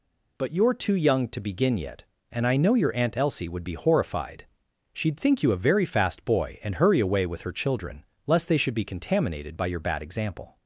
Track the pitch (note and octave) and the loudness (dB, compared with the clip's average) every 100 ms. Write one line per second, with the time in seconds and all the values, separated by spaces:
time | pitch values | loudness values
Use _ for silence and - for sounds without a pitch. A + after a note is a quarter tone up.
0 | _ _ _ _ C3 D#3+ A#3 A#3+ - G3 | _ _ _ _ -4 2 2 2 0 4
1 | D3 C3 A#2+ - G2+ F#2 B2+ A2 C2+ - | 4 4 0 -2 -6 0 2 2 -4 -10
2 | _ _ _ A#2+ A#2+ C3+ F3 B3 D3 A#2+ | _ _ _ -2 0 4 4 4 2 0
3 | A#2+ B2 C#3+ - E2+ F2 E2+ D#2+ D#3+ D#3 | -2 0 0 0 -4 -4 -6 -2 2 2
4 | - F2 B1+ - - _ _ _ _ - | 2 -4 -6 -12 -20 _ _ _ _ -4
5 | D#3+ D3 C#4 C4+ C3+ F#2 A2 G3+ F3+ A2 | -4 0 0 2 2 2 2 2 2 0
6 | F#2 - - G#2 C#2+ - G#2 F#2+ F#3 E3+ | 0 -2 0 0 0 -6 -8 2 2 4
7 | F#2+ G2 F2+ E2+ F2+ - C#3 B2+ D#2 C2+ | 2 2 0 -4 -8 -4 -2 -2 -6 -12
8 | _ _ - E3 - D#3+ - A2+ G2+ F2+ | _ _ 0 0 2 0 0 -2 -4 -6
9 | - G3+ A#2+ D2+ D2 D#2+ F#2 F2 E2 D2+ | -2 0 0 -4 -10 -4 -4 -2 -4 -4
10 | D#2 - G#2+ - - _ | -6 -6 -6 -8 -16 _